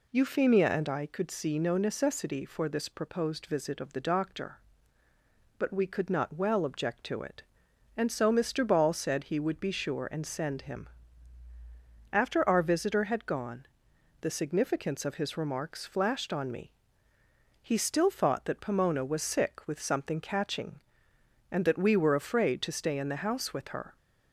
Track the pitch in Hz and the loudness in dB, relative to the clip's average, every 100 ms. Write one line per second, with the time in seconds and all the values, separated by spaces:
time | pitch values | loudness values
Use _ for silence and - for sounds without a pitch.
0 | _ 247 269 - 269 220 156 151 147 139 | _ 0 2 4 8 8 6 4 0 -2
1 | 147 - 180 - 165 151 170 180 208 - | -4 -4 -4 -2 -2 0 2 2 0 2
2 | 277 - 147 139 - - 156 - - - | 0 0 -4 -6 -6 -4 -2 -2 -6 -8
3 | 160 185 160 160 - 147 - 139 139 135 | -8 -2 -2 -4 -4 -4 -4 -8 -6 -6
4 | 147 180 185 - - - _ _ _ _ | 0 0 -2 -8 -12 -12 _ _ _ _
5 | _ _ _ _ _ _ 196 190 190 - | _ _ _ _ _ _ -2 0 -2 -2
6 | 185 175 123 156 196 220 147 - 131 - | 0 0 -2 -2 0 2 0 -2 -4 -4
7 | - 110 - - _ _ _ _ _ - | -8 -8 -8 -14 _ _ _ _ _ -2
8 | 226 - 220 233 233 - 233 175 156 170 | -2 2 4 4 2 -2 4 6 4 2
9 | - 139 - 151 156 156 196 185 - 131 | -2 -2 -2 -2 -2 -2 -4 -4 -4 -4
10 | 127 156 151 - 156 135 143 123 - - | -4 -6 -6 -4 -4 -4 -8 -12 -12 -20
11 | - - - - - - - - - - | -20 -20 -20 -20 -18 -16 -16 -18 -20 -20
12 | - 196 254 339 214 185 165 170 208 208 | -2 0 2 2 4 4 4 2 2 0
13 | 208 226 - 147 120 120 - _ _ _ | 0 -2 -2 -4 -4 -10 -16 _ _ _
14 | _ _ 160 - 147 175 262 339 170 139 | _ _ -6 -4 0 2 2 0 -2 -4
15 | 143 - 147 - 151 131 151 - - 190 | -6 -4 -4 -2 -2 -2 -4 -10 -6 0
16 | 196 262 - 156 135 117 - _ _ _ | 0 0 -4 -4 -4 -6 -10 _ _ _
17 | _ _ _ _ _ _ - 226 - 302 | _ _ _ _ _ _ -2 -2 0 2
18 | 381 - 156 127 - - - 196 185 143 | 2 4 2 2 -2 -4 -2 2 2 2
19 | 131 156 - - - - - 151 - 139 | 0 -2 0 0 0 -2 -8 -8 -2 -2
20 | - 160 - 196 202 - 123 - _ _ | 0 -6 -2 -2 -2 -6 -8 -12 _ _
21 | _ _ _ _ _ 139 160 160 196 208 | _ _ _ _ _ 0 2 4 4 6
22 | 156 143 - 240 185 127 - - 165 143 | 6 2 2 2 2 0 -4 -4 -2 -2
23 | 139 143 196 247 - 139 - - - _ | -4 -4 -4 -4 -4 -8 -8 -8 -10 _
24 | _ _ _ | _ _ _